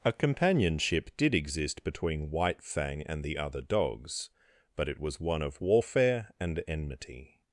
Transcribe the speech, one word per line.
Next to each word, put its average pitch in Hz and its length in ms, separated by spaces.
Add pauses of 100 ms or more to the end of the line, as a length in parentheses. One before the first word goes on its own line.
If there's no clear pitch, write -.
A 117 80
companionship 120 1040
did 143 200
exist 73 480
between 78 480
White 87 320
Fang 73 400
and 78 200
the 76 140
other 73 240
dogs, 67 680 (460)
but 71 120
it 69 120
was 76 180
one 82 240
of 71 180
warfare 117 760
and 85 300
enmity. 69 720 (120)